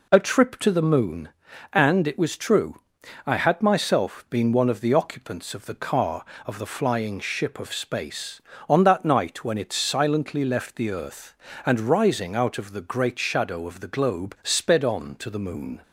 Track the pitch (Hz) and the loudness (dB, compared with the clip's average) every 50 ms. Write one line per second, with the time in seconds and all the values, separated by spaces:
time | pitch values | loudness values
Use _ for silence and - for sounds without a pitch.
0 | _ _ - 190 190 - - - 247 254 - _ - 208 185 170 160 160 156 139 | _ _ 6 6 6 4 4 4 4 4 2 _ 0 2 2 4 2 4 4 4
1 | 113 87 80 85 78 - _ _ _ _ - - - - - - 147 135 175 196 | 2 0 -4 -8 -12 -14 _ _ _ _ -20 -20 -20 0 4 4 6 6 6 4
2 | 165 151 - - 175 147 - - - - 220 165 87 78 - - _ _ _ _ | 2 0 0 -2 -2 -2 -2 -8 0 2 2 2 2 0 -10 -16 _ _ _ _
3 | - - - - - - 127 - - 170 175 - 214 208 208 175 - - 185 139 | -20 -20 -20 -10 -4 -2 -2 2 2 2 2 4 2 2 2 2 2 2 2 2
4 | 98 - - - - _ - 120 117 117 113 123 127 123 113 101 120 117 131 160 | 2 -2 -6 -14 -12 _ -2 0 2 4 4 4 2 2 0 0 0 2 2 2
5 | - - - - _ - - - - - - 101 - - 107 _ - - - 135 | 2 -2 -16 -16 _ -12 -12 -12 -10 -12 -14 -12 -12 -12 -12 _ -6 -2 0 0
6 | 107 85 80 85 - - - - - - 98 98 104 - - - 143 127 120 117 | 0 0 -2 -8 -12 -16 -20 -12 -12 -12 -10 -8 -10 -10 -6 -4 -2 0 0 0
7 | 110 107 101 90 - - - - 156 131 - - 104 - - - - _ - 107 | -2 -6 -6 -8 -8 -8 -6 -4 -6 -6 -6 -10 -12 -10 -10 -10 -8 _ -6 -6
8 | 82 73 - - - - - - _ - - - - - 147 170 190 190 185 165 | -6 -8 -10 -12 -12 -12 -14 -18 _ -20 -20 -20 0 2 4 6 6 6 4 4
9 | - 156 139 117 104 - _ - - 120 110 104 95 _ - - - - - 131 | 2 2 2 2 2 -2 _ -10 -6 -4 -4 -4 -4 _ -4 -4 -4 -2 0 0
10 | 147 151 147 156 147 - - 147 139 131 123 123 - - _ - 117 107 98 85 | 2 2 2 0 -2 -2 -4 -2 -2 0 -2 -2 -4 -6 _ -4 -4 -4 -4 -6
11 | 73 69 - - - - _ _ - - - - - 139 127 110 110 120 156 202 | -8 -10 -12 -18 -20 -20 _ _ -20 -18 -18 -6 0 0 0 0 2 2 2 4
12 | 226 202 139 - 98 87 98 117 123 113 - - 104 98 98 101 87 - - 127 | 4 2 2 0 -6 -4 -2 0 -2 0 -2 -6 -10 -8 -10 -10 -10 -6 -2 -2
13 | 127 123 123 - - - - 139 113 95 90 85 85 87 85 95 104 92 - 135 | -2 -2 -2 -4 -6 -2 0 -2 -2 -2 -4 -8 -8 -10 -10 -12 -14 -8 -2 -2
14 | 139 127 95 82 92 117 - _ _ - - - - - 170 156 139 123 107 87 | 0 0 0 -4 -8 -10 -12 _ _ -4 -4 -2 4 4 4 4 4 0 -2 -2
15 | 71 71 69 _ - 117 104 104 101 90 82 73 69 65 - - - _ | -6 -10 -14 _ -12 -8 -8 -6 -6 -6 -6 -8 -8 -10 -10 -12 -14 _